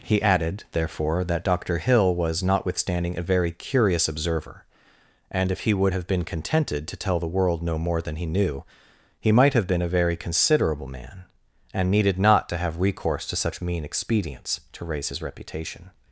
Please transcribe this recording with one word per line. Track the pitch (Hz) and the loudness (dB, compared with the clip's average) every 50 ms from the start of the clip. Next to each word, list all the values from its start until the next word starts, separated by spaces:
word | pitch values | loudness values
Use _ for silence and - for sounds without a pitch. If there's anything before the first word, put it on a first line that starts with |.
| - | 0
He | - 110 104 | 0 0 2
added, | - 107 95 85 82 82 92 104 - _ | 4 2 2 2 2 -2 -4 -6 -12 _
therefore, | - 82 80 78 - - 78 76 80 90 90 | -4 -2 -2 -2 -4 -2 0 0 0 0 0
that | 85 85 82 - | 0 -2 -2 2
Doctor | 98 90 87 - - 87 | 0 0 0 0 -4 -4
Hill | 82 - 123 127 113 98 92 87 | -2 2 4 4 4 4 4 2
was | 87 85 80 82 78 90 | 2 0 0 -2 0 0
notwithstanding | 92 98 95 - 92 87 - - - 90 87 87 87 87 | 2 2 2 0 -2 -4 -2 -2 -2 -2 0 -2 -2 -4
a | 85 87 | -4 0
very | 90 92 92 87 85 | 0 2 2 2 0
curious | 82 _ - - - 131 113 98 87 82 - | -2 _ -10 -2 2 2 4 4 4 2 0
observer; | - 76 78 76 85 82 78 - - - - - _ _ _ _ _ _ _ _ _ _ _ _ _ | -2 -2 -4 -2 0 0 -2 -2 -6 -18 -20 -20 _ _ _ _ _ _ _ _ _ _ _ _ _
and | - 92 95 92 | -2 -2 0 0
if | 92 - | 0 0
he | - 110 104 | 0 0 2
would | 95 98 98 | 2 2 2
have | 90 92 85 | 0 -2 -2
been | - 98 90 85 | 0 0 0 0
contented | - - 82 80 - - 160 156 - 76 73 78 | -2 -6 -6 -4 0 0 0 0 0 -4 -6 -4
to | - - | -8 -10
tell | - - 101 90 85 | -6 -2 -2 0 0
the | 85 | -2
world | 82 87 95 92 90 85 80 85 | -2 0 2 2 2 2 0 0
no | 85 80 | -2 0
more | 80 82 85 85 82 | 0 0 0 0 -2
than | - 76 78 | -2 -4 -6
he | 78 87 | -4 -4
knew, | 80 80 98 101 82 69 69 - _ - _ _ _ _ _ _ _ _ _ | 0 2 2 2 2 0 -4 -8 _ -20 _ _ _ _ _ _ _ _ _
he | - 110 107 | 2 4 6
might | 120 135 139 131 | 6 6 6 4
have | 120 95 | 2 2
been | 90 92 87 87 | 2 0 0 2
a | 87 | 2
very | 87 90 87 85 85 | 2 2 2 2 0
considerable | - - 85 82 - - - 156 143 107 82 76 71 71 | -2 -4 -4 0 0 2 2 4 2 4 0 0 -2 -6
man, | 65 67 64 58 64 - 92 92 _ _ _ _ _ _ _ _ _ - | -10 -10 -12 -12 -14 -16 -18 -18 _ _ _ _ _ _ _ _ _ -2
and | 98 92 92 | 0 2 4
needed | 98 107 101 98 90 | 4 4 4 4 2
not | 92 98 107 107 92 - - | 4 4 6 4 4 2 -2
to | 90 | -4
have | 82 87 85 80 82 | -2 -2 -2 0 0
recourse | 92 101 95 - - 82 73 73 - | 0 0 0 0 -2 -2 -2 -2 -4
to | - - | -6 -6
such | - - - - - | -2 -2 -4 -4 -4
mean | 92 87 87 82 76 | -4 -4 -2 -4 -4
expedients | 73 - - - - 113 110 87 87 - - - - - - _ _ | -6 -8 -8 -2 0 0 0 0 -2 -8 -10 -8 -8 -8 -8 _ _
to | - - 87 | -12 -10 -6
raise | 82 78 73 69 | -4 -4 -4 -4
his | - 69 - | -6 -8 -6
reputation. | 85 71 - - - - - 80 80 - - - 87 90 _ _ _ _ | -8 -8 -8 -10 -14 -10 -8 -8 -8 -8 -10 -14 -18 -20 _ _ _ _